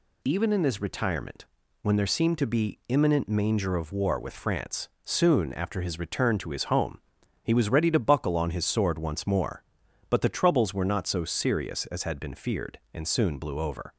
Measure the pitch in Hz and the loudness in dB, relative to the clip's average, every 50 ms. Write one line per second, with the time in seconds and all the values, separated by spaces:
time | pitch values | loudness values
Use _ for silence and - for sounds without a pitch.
0 | _ _ _ _ _ 127 160 196 220 214 208 196 165 139 110 - 101 95 - - | _ _ _ _ _ -2 2 2 2 2 4 4 2 2 0 0 -4 -6 -4 -2
1 | - 95 87 71 57 - - - - _ _ _ _ _ _ _ - 104 104 104 | -2 0 0 -2 -4 -8 -14 -16 -20 _ _ _ _ _ _ _ 0 2 4 4
2 | 101 95 - - 165 165 170 - 143 113 110 113 107 107 - _ _ - 123 143 | 2 0 0 0 2 0 2 0 0 0 0 0 0 -2 -4 _ _ 0 2 4
3 | 151 151 147 147 - - 107 104 101 110 110 104 95 95 92 87 80 - 101 101 | 4 4 4 2 2 0 0 2 2 2 2 2 0 0 0 -2 -2 -2 -2 0
4 | 98 92 71 60 58 67 - - - 110 98 76 - - - - - _ _ _ | 2 2 0 0 -4 -8 -12 -4 -4 -2 -2 -2 -4 -8 -10 -10 -12 _ _ _
5 | _ - - - 170 175 156 104 82 67 - - 85 - - 95 87 87 82 85 | _ -6 0 2 4 4 4 4 2 0 -2 -6 -6 -4 -4 -4 -4 -4 -4 -6
6 | 87 - - - 127 120 110 101 - 82 71 69 - - 131 139 87 58 - - | -6 -6 -2 0 2 2 2 0 -2 -4 -4 -6 -2 0 2 0 0 -2 -6 -14
7 | _ _ _ _ _ _ _ _ _ - 117 120 113 104 113 151 170 165 151 151 | _ _ _ _ _ _ _ _ _ 2 2 2 2 4 2 2 4 4 2 2
8 | 110 - 147 139 - 101 85 85 82 85 82 87 - - - 117 101 90 80 82 | 4 4 2 2 2 0 0 2 0 0 0 -2 -4 -2 0 2 2 2 0 0
9 | 80 78 76 - - 101 98 95 76 - - - _ _ _ _ _ _ _ _ | -2 -4 -4 -4 -2 0 0 2 0 -2 -6 -12 _ _ _ _ _ _ _ _
10 | _ _ 123 117 - 113 - - - 180 156 135 113 95 98 98 92 95 104 101 | _ _ 0 0 0 0 0 2 2 4 4 4 0 2 0 0 0 2 0 0
11 | - - - 92 85 - - - - 135 107 80 67 50 - - - - - 87 | -2 -2 -4 -2 -4 -4 -6 -2 0 0 0 0 -2 -4 -6 -8 -6 -6 -6 -6
12 | - 82 78 71 78 73 - - - 123 107 73 52 - - - _ _ - 85 | -4 -6 -6 -6 -6 -10 -10 -6 -4 -4 -4 -4 -4 -8 -12 -16 _ _ -10 -8
13 | 80 - - - 110 90 73 69 73 76 69 76 80 78 69 57 50 - _ | -6 -4 0 2 2 2 0 -2 -4 -4 -4 -2 -4 -4 -6 -8 -12 -14 _